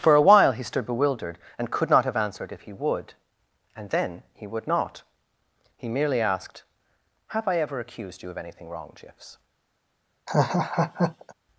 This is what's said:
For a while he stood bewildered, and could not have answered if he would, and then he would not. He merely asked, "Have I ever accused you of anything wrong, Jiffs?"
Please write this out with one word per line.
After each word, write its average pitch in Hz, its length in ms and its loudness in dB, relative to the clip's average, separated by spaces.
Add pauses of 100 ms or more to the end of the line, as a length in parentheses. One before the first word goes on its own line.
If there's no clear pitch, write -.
For 156 140 6
a 147 60 8
while 175 320 8
he 117 100 -6
stood 120 240 -4
bewildered, 120 500 -2 (220)
and 120 100 -4
could 151 220 0
not 131 140 6
have 120 120 -2
answered 101 340 -4
if 95 100 -12
he 104 120 -14
would, 110 400 -4 (640)
and 104 160 -8
then 117 320 -2 (100)
he 107 140 -12
would 110 180 -6
not. 156 380 -2 (720)
He 123 100 -8
merely 131 320 0
asked, 98 440 -2 (640)
"Have 220 200 -2
I 175 120 2
ever 139 200 -2
accused 104 440 -10
you 90 80 -8
of 87 60 -8
anything 85 300 -12
wrong, 82 280 -10
Jiffs?" - 420 -20 (2250)